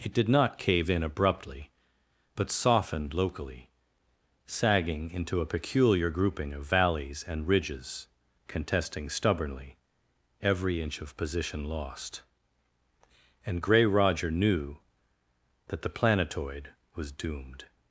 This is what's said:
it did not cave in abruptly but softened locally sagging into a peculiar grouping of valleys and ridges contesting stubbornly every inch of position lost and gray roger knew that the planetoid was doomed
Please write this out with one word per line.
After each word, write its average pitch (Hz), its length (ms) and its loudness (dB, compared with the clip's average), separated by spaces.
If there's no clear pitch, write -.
it - 120 -6
did 110 120 4
not 127 300 4
cave 87 320 2
in 87 140 2
abruptly 78 640 0
but 98 140 -2
softened 85 640 2
locally 76 560 -4
sagging 82 640 0
into 87 300 -2
a 82 40 0
peculiar 90 640 2
grouping 82 440 -2
of 71 120 -10
valleys 78 600 2
and 78 200 -4
ridges 82 600 -2
contesting 80 600 -4
stubbornly 71 680 -4
every 92 400 0
inch 76 200 -6
of 76 160 -12
position 78 480 -4
lost 76 580 -8
and 87 160 -2
gray 110 240 6
roger 95 460 4
knew 82 460 2
that - 160 -8
the 90 60 -2
planetoid 78 800 0
was 73 160 -6
doomed 69 540 -10